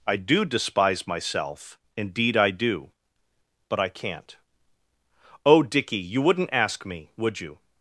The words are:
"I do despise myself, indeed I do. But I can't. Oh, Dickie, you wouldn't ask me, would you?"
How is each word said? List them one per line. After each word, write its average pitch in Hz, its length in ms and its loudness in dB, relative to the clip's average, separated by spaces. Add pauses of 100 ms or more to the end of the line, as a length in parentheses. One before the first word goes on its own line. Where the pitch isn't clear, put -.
"I 101 80 0
do 123 300 0
despise 98 600 0
myself, 82 720 -8 (200)
indeed 113 400 -2
I 101 160 6
do. 95 400 -2 (760)
But 101 120 -2
I 95 100 0
can't. - 480 -12 (1040)
Oh, 156 200 8
Dickie, 127 340 -2
you 98 240 -4
wouldn't 180 320 0
ask 113 320 0
me, 87 320 -10
would 110 240 -4
you?" 76 180 -14 (220)